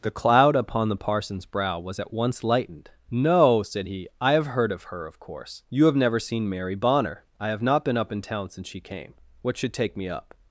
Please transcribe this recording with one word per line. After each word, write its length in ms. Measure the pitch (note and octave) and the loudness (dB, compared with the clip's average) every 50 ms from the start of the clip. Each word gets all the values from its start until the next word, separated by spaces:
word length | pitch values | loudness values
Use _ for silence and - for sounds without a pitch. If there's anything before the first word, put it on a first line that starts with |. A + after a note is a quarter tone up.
The 100 | - A2 | -6 -6
cloud 440 | - - - - A#2 B2 C#3 D3+ C#3+ | -6 0 2 6 6 8 6 6 4
upon 340 | C3 A#2 - - A2+ A2 G#2+ | 0 -2 -2 -2 -2 -2 -2
the 60 | G#2 | -2
parson's 500 | - - - G#2 G#2 - - G2+ F#2+ - | -4 -4 -2 -2 -2 -4 -6 -10 -10 -10
brow 340 | _ - G2+ G2 F#2+ F2 E2+ | _ -6 -4 -4 -4 -6 -6
was 200 | E2+ F#2 F#2 - | -8 -10 -8 -8
at 120 | - - | -10 -6
once 320 | A2 A2 A#2 B2+ A#2+ - - | -4 -2 -2 -2 -2 -2 0
lightened. 460 | A2+ A#2 B2+ - - - D2 - - _ _ _ - | 0 2 0 0 -4 -14 -20 -20 -20 _ _ _ -6
"No," 500 | A#2 A#2+ C3+ D#3 F3 F3+ D#3 C3 A#2+ A2 | -2 0 2 4 6 8 8 8 8 4
said 260 | G2+ - - G#2 F#2+ | 2 -2 -6 -6 -6
he. 200 | F#2 G2 F#2 F2+ - _ _ | -6 -8 -10 -10 -12 _ _
"I 140 | B2 C3 D3 | 2 2 2
have 140 | D#3+ D#3 | 2 2
heard 240 | C#3+ B2 B2+ A#2 G#2+ | 0 0 0 0 0
of 120 | F#2+ E2+ - | -2 -6 -8
her, 220 | - F2+ F2 D#2+ | -12 -10 -10 -10
of 140 | D#2 - _ | -10 -12 _
course." 440 | - - D#2+ C2+ B1 - - - _ _ | -16 -14 -14 -14 -14 -14 -16 -18 _ _
"You 160 | B2 C3+ D#3 | 2 6 6
have 100 | D#3+ C#3 | 6 6
never 240 | C#3 B2+ A#2+ A2+ A2+ | 4 2 4 2 0
seen 300 | - - A#2 A2+ A2 G2+ | -2 -2 -4 -4 -2 -4
Mary 260 | F#2+ F#2 F#2 F#2 G2 | -4 -4 -4 -6 -4
Bonner?" 480 | G2 G#2+ A#2+ C3+ C#3+ A#2 E2 - - _ _ _ _ | 0 2 2 2 2 0 -2 -6 -10 _ _ _ _
"I 100 | G#2 G#2+ | -4 -4
have 120 | A2 G#2 | -4 0
not 240 | A2+ B2+ C#3+ D3+ - | 2 2 2 2 2
been 120 | C#3 A#2+ | 0 -2
up 140 | A#2 G#2+ - | -2 -2 -4
in 100 | A2 G#2 | -6 -8
town 280 | - - A2+ G#2 G2 F#2 | -6 -6 -6 -6 -6 -8
since 180 | - - F#2+ | -10 -12 -14
she 120 | - - F#2+ | -12 -12 -14
came. 340 | _ - G2 F2 - - - _ - - - - | _ -12 -14 -12 -14 -16 -20 _ -20 -20 -20 -6
What 160 | - B2 B2 | -4 -4 -2
should 160 | - - A#2+ - | -2 -4 -4 -2
take 220 | - A#2 G#2 - | -2 -2 -2 -2
me 140 | G2 F#2+ F2+ | -6 -6 -6
up? 240 | F2 - - _ - _ _ _ | -8 -8 -10 _ -20 _ _ _